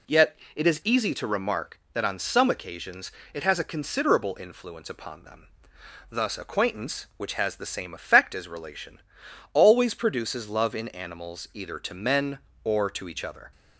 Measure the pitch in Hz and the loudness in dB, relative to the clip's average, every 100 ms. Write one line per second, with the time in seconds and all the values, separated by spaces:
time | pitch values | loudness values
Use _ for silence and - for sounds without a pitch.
0 | - 156 156 - - - 160 151 208 247 | 4 6 6 4 -14 2 2 2 2 2
1 | 214 135 113 101 95 90 78 - _ 120 | 2 -2 -2 -2 0 -2 -4 -16 _ -2
2 | 107 95 - 240 262 143 95 87 95 90 | -2 -2 0 4 4 0 -6 -10 -10 -10
3 | - - - 147 185 180 - 165 143 - | -14 -16 -12 -2 0 0 -2 -6 -4 -2
4 | 294 147 104 92 92 82 90 82 76 87 | 2 2 2 -6 -12 -12 -14 -12 -12 -12
5 | - 80 67 - - - - - - - | -12 -14 -18 -20 -20 -20 -20 -20 -20 -20
6 | - 117 107 - - - 233 107 107 - | -8 -4 -4 -4 -4 0 0 0 -8 -8
7 | - _ 101 - 98 - 98 - 90 82 | -12 _ -8 -2 -2 -2 -10 -8 -10 -14
8 | - 240 - 95 87 85 80 73 - - | 6 6 6 -10 -8 -10 -12 -14 -16 -20
9 | _ - - - - 147 196 240 247 - | _ -20 -20 -20 -2 8 8 8 4 2
10 | 226 135 113 127 107 107 113 113 113 90 | 0 0 -4 -6 -4 0 0 0 -8 -10
11 | 90 85 85 85 - 107 87 78 - 92 | -10 -8 -10 -10 -12 -12 -10 -8 -10 -6
12 | 113 143 143 139 _ _ 110 107 101 - | 0 0 -2 -8 _ _ -2 0 0 -4
13 | 90 80 80 - - _ _ | -10 -8 -10 -12 -20 _ _